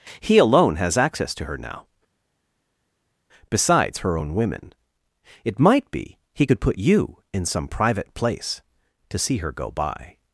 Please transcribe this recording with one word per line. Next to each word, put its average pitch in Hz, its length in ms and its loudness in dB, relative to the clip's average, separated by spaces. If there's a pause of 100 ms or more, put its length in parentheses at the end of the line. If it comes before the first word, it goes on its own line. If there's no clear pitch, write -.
(180)
He 214 180 4
alone 127 400 6
has 90 200 0
access - 380 -2
to - 100 -8
her 73 120 -10
now, - 280 -14 (1600)
besides 110 480 2
her 87 200 -2
own 78 180 -6
women. 104 380 -4 (720)
It 107 140 -6
might 214 320 4
be - 280 -10 (140)
he 143 140 0
could 123 160 2
put 120 200 -2
you 170 400 0 (160)
in 92 120 -2
some 71 220 -4
private 110 460 -2
place - 480 -6 (480)
to 101 80 -6
see 127 200 -2
her 78 140 -6
go 64 180 -8
by." - 460 -8 (180)